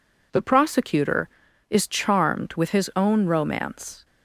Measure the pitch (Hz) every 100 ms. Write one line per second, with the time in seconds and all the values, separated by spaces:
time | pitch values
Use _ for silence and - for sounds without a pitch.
0 | _ _ _ - - 262 311 - - 151
1 | 143 - - _ _ _ _ 214 - -
2 | - 196 156 - - - 165 202 185 -
3 | 202 220 180 165 151 - - - - -
4 | _ _